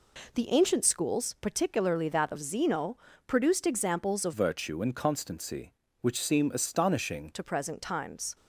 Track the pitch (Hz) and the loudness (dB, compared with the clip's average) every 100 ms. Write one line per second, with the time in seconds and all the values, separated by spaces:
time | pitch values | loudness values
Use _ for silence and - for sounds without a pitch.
0 | _ - - - 226 254 381 294 - - | _ -18 -6 0 6 6 6 4 2 0
1 | 143 104 - - 208 - 370 233 185 165 | 0 0 -2 -4 -4 -2 0 2 2 2
2 | 156 156 151 147 143 214 320 160 160 254 | 2 2 0 -2 -4 0 2 2 -2 -8
3 | - - - 254 285 370 349 233 190 175 | -18 -20 -2 2 2 2 0 0 0 0
4 | 196 202 180 107 90 - - 78 117 127 | 0 -2 -2 2 0 0 -6 -2 -4 0
5 | 151 147 - 85 - 135 - _ _ _ | 0 -2 -6 -10 -8 -8 -10 _ _ _
6 | 120 - - 147 147 127 - - 180 147 | -2 -2 0 2 2 0 -2 2 2 2
7 | - 76 78 - 175 160 156 151 - 170 | -2 -8 -8 -12 -6 -6 -6 -10 -6 -6
8 | 123 - - - | -6 -10 -10 -10